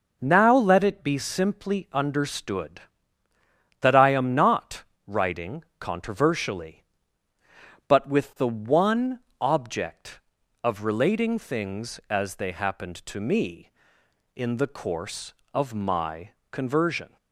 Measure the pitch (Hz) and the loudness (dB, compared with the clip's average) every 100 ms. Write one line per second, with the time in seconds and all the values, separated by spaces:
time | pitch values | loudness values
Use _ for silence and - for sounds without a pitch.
0 | _ _ 131 180 226 262 202 190 202 - | _ _ 2 6 6 6 6 6 4 -2
1 | 143 139 - - 190 202 196 202 - 135 | -4 -2 -4 0 0 -2 -4 -4 -2 -2
2 | 143 143 143 - - 95 76 87 - _ | 0 -2 -2 -6 -4 -4 -6 -14 -20 _
3 | _ _ _ _ _ _ _ _ 131 135 | _ _ _ _ _ _ _ _ 6 8
4 | 135 135 127 127 196 220 _ - _ _ | 8 4 0 2 4 2 _ -18 _ _
5 | - 101 92 87 87 156 _ _ - 87 | -6 -2 -2 -2 -10 -12 _ _ -8 -8
6 | - 98 151 170 - 95 80 _ _ _ | -8 0 0 0 -6 -8 -12 _ _ _
7 | _ _ _ _ _ - - _ _ 139 | _ _ _ _ _ -20 -20 _ _ 2
8 | - 143 135 - 127 113 107 151 202 226 | 4 0 0 -4 -4 -2 0 2 2 0
9 | 254 254 _ _ 127 156 123 107 82 - | -2 -6 _ _ 0 0 0 -6 -6 -10
10 | - - _ _ _ _ 120 101 107 110 | -20 -20 _ _ _ _ -2 0 -2 0
11 | 147 220 226 226 - 120 98 98 120 - | -2 -2 -2 -4 -6 -6 -6 -8 -10 -14
12 | _ 101 98 - 98 87 101 - 90 85 | _ -4 -4 -6 -8 -4 -6 -6 -12 -12
13 | - 104 110 220 107 85 - _ _ _ | -12 -8 -2 -2 -2 -10 -20 _ _ _
14 | _ _ _ - 120 120 139 - 98 82 | _ _ _ -8 -4 -2 -4 -4 -6 -6
15 | 101 - - _ _ 127 135 107 98 87 | -8 -12 -14 _ _ -4 -4 -4 -2 -2
16 | 80 80 95 _ _ - 127 147 165 127 | -2 -8 -16 _ _ -8 -2 0 0 -4
17 | 85 _ _ | -10 _ _